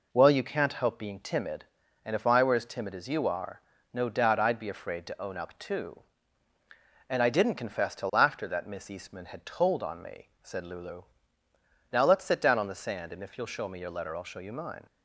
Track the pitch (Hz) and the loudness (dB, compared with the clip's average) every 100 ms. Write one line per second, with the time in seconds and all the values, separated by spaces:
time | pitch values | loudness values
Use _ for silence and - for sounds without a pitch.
0 | _ 123 139 139 117 151 143 - 120 - | _ 8 8 8 0 0 0 0 -2 -2
1 | 107 98 - 156 90 78 - _ _ _ | -10 -10 -4 -4 -2 -8 -12 _ _ _
2 | 110 107 120 123 131 120 - - 104 92 | -6 0 4 6 6 2 0 -8 -8 -8
3 | 117 156 110 90 90 - _ _ _ 123 | -4 0 0 -2 -6 -12 _ _ _ -4
4 | 123 107 113 107 110 117 110 - - 87 | -2 2 4 4 2 0 -6 -8 -6 -6
5 | 87 87 98 92 85 - - 196 87 - | -8 -8 -8 -6 -10 -12 -6 -6 -6 -12
6 | _ _ _ _ _ _ _ - _ _ | _ _ _ _ _ _ _ -20 _ _
7 | _ 127 123 131 226 - 113 - 98 - | _ 2 4 4 2 0 -6 -2 -2 -2
8 | 98 104 143 - 95 87 85 98 - 95 | 0 4 4 4 -6 -6 -6 -12 -10 -12
9 | - 95 87 90 - - 180 156 90 85 | -12 -14 -12 -14 -14 0 2 2 -4 -8
10 | - - - _ - 95 87 90 87 87 | -12 -16 -20 _ -8 -8 -6 -10 -10 -12
11 | - _ _ _ _ _ _ _ _ 120 | -16 _ _ _ _ _ _ _ _ 2
12 | 143 190 - 165 143 117 98 95 - 98 | 6 6 4 4 4 4 2 -6 -6 -6
13 | 85 85 98 - 117 - 101 92 90 85 | -8 -10 -12 -10 -8 -6 -6 -6 -6 -6
14 | 82 82 92 - 95 123 160 - 50 _ | -6 -8 -8 -12 -10 -10 -10 -12 -16 _